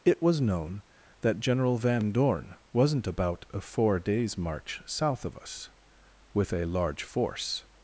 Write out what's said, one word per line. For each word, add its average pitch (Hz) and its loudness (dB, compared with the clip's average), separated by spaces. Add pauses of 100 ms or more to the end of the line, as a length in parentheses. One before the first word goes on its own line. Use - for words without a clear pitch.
It - 4
was 165 2
known 95 -2 (380)
that 110 0
General 127 2
Van 113 0
Dorn 104 2 (160)
wasn't 139 2
about 87 -2
a 101 -6
four 104 2
days' 107 0
march 82 -6
south - -4
of - -6
us, - -16 (640)
with 101 2
a 85 0
large 85 -2
force. - -4 (180)